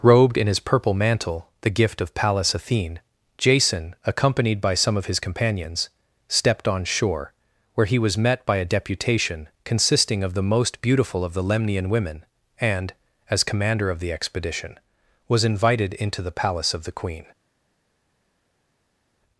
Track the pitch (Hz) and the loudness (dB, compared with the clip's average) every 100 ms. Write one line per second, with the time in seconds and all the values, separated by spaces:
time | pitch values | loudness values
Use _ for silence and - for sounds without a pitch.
0 | 120 120 131 120 104 95 - 120 110 98 | 8 8 6 4 0 -2 0 0 2 2
1 | 107 117 - 82 - _ - 98 110 - | 2 0 -2 -8 -10 _ -2 2 2 2
2 | 90 - 107 98 92 - - 117 82 85 | -6 -2 0 0 0 -4 -2 -4 -4 -10
3 | _ _ _ - 127 135 - 90 80 - | _ _ _ 0 2 4 2 -2 -8 -6
4 | - - 139 135 117 104 101 92 - 104 | -4 0 0 2 0 0 0 0 0 0
5 | 95 90 95 87 117 101 80 82 - _ | -2 -4 -6 -2 -2 -2 -6 -6 -8 _
6 | _ _ _ - 123 110 113 95 87 - | _ _ _ 0 2 2 0 -2 -2 -2
7 | 107 78 71 _ _ _ _ - 104 127 | 0 -2 -8 _ _ _ _ 0 2 2
8 | 110 104 117 127 - 98 90 104 - 98 | 2 2 2 0 0 -2 0 -2 -2 -4
9 | - 117 - 80 78 _ - 110 - 147 | 0 0 -2 -8 -14 _ -4 0 2 2
10 | - 104 95 95 98 113 120 - 117 131 | 0 -2 -2 -2 0 2 0 -2 0 2
11 | 117 92 90 90 92 110 110 98 92 113 | 0 -2 -4 -4 0 0 0 -2 0 -2
12 | 90 78 _ _ _ _ 117 95 92 - | -2 -8 _ _ _ _ -2 -2 -6 -12
13 | _ _ _ 101 - 104 104 113 98 85 | _ _ _ -2 0 0 0 0 -2 -4
14 | 85 80 - 92 85 - 82 - _ _ | -6 -6 -6 -6 -6 -6 -10 -18 _ _
15 | _ _ _ 117 113 104 113 120 98 - | _ _ _ 2 2 4 2 4 -2 -2
16 | 104 - 87 - 101 87 - 85 92 - | -4 -4 -6 -2 -2 -2 -4 -6 -10 -8
17 | 92 82 - _ _ _ _ _ _ _ | -8 -10 -16 _ _ _ _ _ _ _
18 | _ _ _ _ _ _ _ _ _ _ | _ _ _ _ _ _ _ _ _ _
19 | _ _ _ | _ _ _